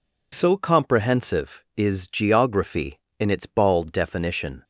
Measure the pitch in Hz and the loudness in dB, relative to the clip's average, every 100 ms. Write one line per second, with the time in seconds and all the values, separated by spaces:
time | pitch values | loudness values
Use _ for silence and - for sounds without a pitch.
0 | _ _ _ - 175 196 - 165 135 120 | _ _ _ -2 0 0 2 2 4 0
1 | 110 127 - 87 69 - _ - 104 95 | 2 0 0 -4 -4 -16 _ -2 -2 -2
2 | 92 - 104 110 127 98 85 85 69 - | -6 -2 2 4 2 0 -2 -6 -8 -12
3 | _ _ 104 95 - - 101 87 80 92 | _ _ -2 -2 -2 2 2 2 0 -4
4 | 85 92 85 - 80 65 | -4 -4 -4 -6 -8 -12